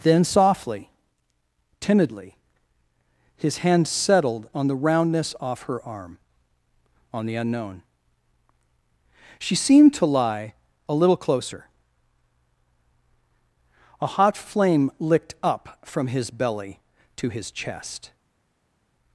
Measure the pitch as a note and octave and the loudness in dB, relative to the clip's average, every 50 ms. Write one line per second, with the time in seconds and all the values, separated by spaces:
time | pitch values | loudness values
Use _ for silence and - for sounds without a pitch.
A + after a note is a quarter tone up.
0 | - D#3+ D#3+ E3+ F3+ - - G#3 F#3+ G3 F#3+ - - B2 G#2+ G2+ G2 _ _ _ | 4 4 4 4 4 4 4 4 4 4 2 0 -4 -10 -10 -10 -12 _ _ _
1 | _ _ _ _ _ _ _ _ _ _ _ _ _ _ _ _ - - G#3 G#3 | _ _ _ _ _ _ _ _ _ _ _ _ _ _ _ _ -2 2 4 4
2 | E3+ B2 A2 G2+ F#2+ F#2+ _ _ _ _ _ _ _ _ _ _ _ _ _ _ | 2 2 -2 -14 -18 -20 _ _ _ _ _ _ _ _ _ _ _ _ _ _
3 | _ _ _ _ _ _ _ _ - D3+ - - - F3+ F3 E3+ D#3+ - - - | _ _ _ _ _ _ _ _ -4 -4 -4 0 2 2 4 4 2 0 -2 -4
4 | - - G3+ F#3 D3+ B2 A2+ A2+ G#2+ - - D3 C#3 C#3 C#3 C3 C#3 D#3 D#3+ E3 | 2 4 2 4 4 0 -4 -6 -10 -10 -6 -2 -2 -2 -2 0 0 0 2 2
5 | E3 E3 D#3+ E3 D3+ - - - C3+ B2+ B2 - - - C3 A#2 - B2 A2 G2+ | 2 0 0 -2 -4 -6 -10 -10 -8 -8 -8 -8 -8 -8 -8 -8 -8 -12 -14 -14
6 | F#2 F2 G#2 _ _ _ _ _ _ _ _ _ _ _ _ _ _ _ _ _ | -14 -16 -20 _ _ _ _ _ _ _ _ _ _ _ _ _ _ _ _ _
7 | _ _ - A2+ A2 A2+ A2+ A#2 A#2 A#2 A#2+ A#2+ A2 G2 F#2+ F#2 _ _ _ _ | _ _ -8 -6 -6 -4 -4 -4 -4 -4 -4 -4 -6 -10 -14 -16 _ _ _ _
8 | _ _ _ _ _ _ _ _ _ _ _ _ _ _ _ _ _ _ _ _ | _ _ _ _ _ _ _ _ _ _ _ _ _ _ _ _ _ _ _ _
9 | _ _ _ _ - - - _ - - F#3 - - - C4+ C#4+ D4+ C#4+ C#4+ - | _ _ _ _ -20 -20 -20 _ -6 -4 -4 -2 4 6 8 10 10 8 6 4
10 | F3+ D3+ C#3 C3 A#2+ A2+ G#2+ G#2+ G#2+ G#2+ _ _ _ _ _ _ _ - D3+ D3+ | 0 2 2 0 0 0 -2 -6 -10 -14 _ _ _ _ _ _ _ -4 0 2
11 | E3+ F#3 F3+ - - - C#3 B2+ - - - F2 - _ _ _ _ _ _ _ | 4 4 2 2 0 -2 -2 -2 -4 -8 -14 -16 -18 _ _ _ _ _ _ _
12 | _ _ _ _ _ _ _ _ _ _ _ _ _ _ _ _ _ _ _ _ | _ _ _ _ _ _ _ _ _ _ _ _ _ _ _ _ _ _ _ _
13 | _ _ _ _ _ _ _ _ _ _ _ _ _ _ _ _ _ _ _ _ | _ _ _ _ _ _ _ _ _ _ _ _ _ _ _ _ _ _ _ _
14 | - - - - G3 G#3 G3+ - - - - G#3 G3 F#3 E3 D3 C#3 C3 _ _ | -8 -6 0 2 2 2 2 -2 -16 -6 -2 0 2 4 4 2 2 0 _ _
15 | E3 D#3 E3 D#3 - - - _ - F3 B2 - _ - - _ - - - D#3+ | 0 0 0 0 0 -6 -14 _ -4 -4 -4 -4 _ -20 -20 _ -20 -10 -6 -6
16 | C3+ B2 A#2+ C3+ A#2 - A#2+ A#2 C3 A#2+ G#2+ G#2 G2+ G2 F#2+ _ _ _ _ _ | -6 -4 -4 -6 -6 -6 -6 -4 -4 -4 -4 -6 -12 -14 -16 _ _ _ _ _
17 | _ _ _ - - B2 G#2 A#2 G2 - _ - - C3 F#2+ D#2+ - - - - | _ _ _ -8 -8 -6 -6 -8 -12 -12 _ -12 -10 -10 -12 -12 -14 -16 -16 -16
18 | - - _ _ _ _ _ _ _ _ _ _ _ _ _ _ _ _ _ _ | -18 -20 _ _ _ _ _ _ _ _ _ _ _ _ _ _ _ _ _ _
19 | _ _ | _ _